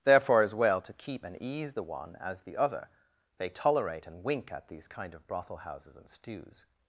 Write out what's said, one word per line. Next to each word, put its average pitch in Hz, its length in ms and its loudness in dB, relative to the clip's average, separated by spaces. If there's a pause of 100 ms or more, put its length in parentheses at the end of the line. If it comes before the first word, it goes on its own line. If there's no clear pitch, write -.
Therefore, 135 380 8
as 107 140 2
well 104 260 4
to - 120 -16
keep - 300 -10
and 90 180 -10
ease 139 320 -6
the 107 100 -6
one 80 360 -10
as 92 220 -8
the - 160 -10
other, 113 320 0 (480)
they 90 120 -4
tolerate 104 580 0
and 85 160 -14
wink 131 280 -4
at 73 160 -12
these 80 200 -16
kind 92 260 -12
of 80 140 -20
brothel 90 300 -8
houses 78 400 -14
and - 120 -20
stews. - 580 -16 (220)